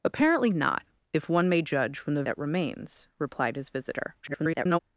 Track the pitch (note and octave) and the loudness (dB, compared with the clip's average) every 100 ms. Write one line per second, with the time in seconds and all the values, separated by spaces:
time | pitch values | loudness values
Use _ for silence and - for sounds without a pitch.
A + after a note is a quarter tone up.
0 | - - D4+ E4 A#3+ E3+ C#3 - - _ | -2 2 4 4 2 2 0 -2 -6 _
1 | _ D#3 - E3+ F3+ E3+ D#3+ C#3 A#2+ C#3 | _ -4 2 2 4 2 2 0 0 -4
2 | - D3 C3+ - D3 F3 D#3+ - - - | -2 -2 -2 -4 -2 -2 -2 -6 -12 -16
3 | - _ D3 - B2 C3+ C3+ C3+ - - | -20 _ -6 -2 -2 -2 -6 -6 -6 -6
4 | - - - - D#3 E3 F#3 E3+ _ | -8 -10 -12 -2 -2 0 2 2 _